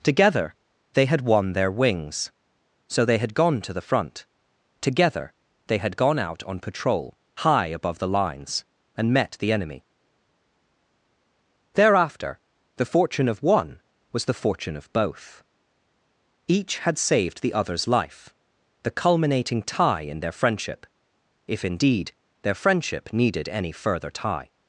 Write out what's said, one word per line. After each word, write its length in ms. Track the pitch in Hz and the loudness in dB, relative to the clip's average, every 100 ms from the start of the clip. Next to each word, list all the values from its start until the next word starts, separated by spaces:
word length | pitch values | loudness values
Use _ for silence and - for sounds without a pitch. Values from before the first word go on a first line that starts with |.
Together 520 | - 143 202 139 78 _ _ _ _ | 2 4 4 4 -4 _ _ _ _
they 120 | - | 2
had 160 | 135 156 | 2 2
won 320 | 123 107 98 | 4 4 4
their 180 | 90 95 | 0 0
wings; 600 | 101 131 87 76 - - _ _ _ _ _ _ | 2 2 0 -6 -8 -10 _ _ _ _ _ _
so 180 | - | 0
they 120 | 120 113 | 2 2
had 160 | 117 | 0
gone 280 | 107 170 131 | 0 0 0
to 120 | - | -4
the 80 | 90 | -10
front; 440 | - 123 80 - - _ _ _ _ _ | -2 -2 -2 -12 -20 _ _ _ _ _
together 520 | - 131 175 - 69 _ _ _ - | -2 2 0 0 -12 _ _ _ -4
they 100 | 110 | -2
had 200 | 101 95 | -2 0
gone 220 | 127 151 | 0 2
out 240 | 87 85 | -4 -8
on 160 | - 95 | -10 -10
patrol, 560 | - - 135 95 65 _ _ - | -10 -4 -2 -2 -4 _ _ -2
high 300 | 160 139 82 | 2 2 0
above 320 | 80 87 82 | -4 -4 -4
the 80 | 95 | -2
lines, 560 | 98 92 71 69 - _ _ _ - | 0 0 -4 -8 -10 _ _ _ -4
and 180 | 113 | 0
met 220 | 131 113 - | 0 0 -4
the 120 | 104 | -2
enemy. 320 | 110 82 69 _ _ _ _ _ _ _ _ _ _ _ _ _ _ _ _ _ _ _ | -2 -4 -10 _ _ _ _ _ _ _ _ _ _ _ _ _ _ _ _ _ _ _
Thereafter, 680 | - 214 196 160 - - 131 _ _ _ - | 4 6 6 2 -2 -10 -10 _ _ _ -6
the 80 | 123 | 0
fortune 420 | 165 180 - 127 | 2 2 2 0
of 160 | 107 | 2
one 360 | 151 202 82 85 _ _ _ | 2 2 0 -14 _ _ _
was 140 | 120 - | -4 -2
the 80 | |
fortune 420 | 123 110 92 - 73 | 0 0 -2 -6 -10
of 160 | - | -4
both. 500 | 113 101 - - - _ _ _ _ _ _ _ _ _ _ - | -2 -2 -4 -20 -20 _ _ _ _ _ _ _ _ _ _ 0
Each 320 | 190 190 - | 0 0 -4
had 180 | - 151 | -2 -2
saved 440 | - 139 87 - | 0 0 0 -2
the 120 | 127 | -2
other's 340 | 107 98 87 - | -2 -2 -4 0
life, 460 | 120 78 - - _ _ _ _ _ | 0 -2 -12 -20 _ _ _ _ _
the 60 | 117 | -8
culminating 720 | - 175 170 151 131 120 117 | 0 2 2 2 0 0 -4
tie 400 | - - 165 92 | -4 0 0 0
in 180 | 76 78 | -6 -6
their 120 | 82 | -6
friendship, 540 | - 123 107 - - - _ _ _ _ _ - | 0 0 0 -6 -12 -16 _ _ _ _ _ -8
if 180 | 107 | -4
indeed 480 | 95 87 139 113 78 _ _ _ | -4 0 2 2 -4 _ _ _
their 120 | 104 | -4
friendship 580 | 98 196 185 - 73 - | 0 2 2 0 -8 -4
needed 360 | 110 120 87 76 | 0 2 0 -6
any 220 | 104 87 | -4 -6
further 380 | - 107 87 76 | -4 -2 -2 -6
tie. 400 | - 110 80 64 _ | -8 -6 -6 -8 _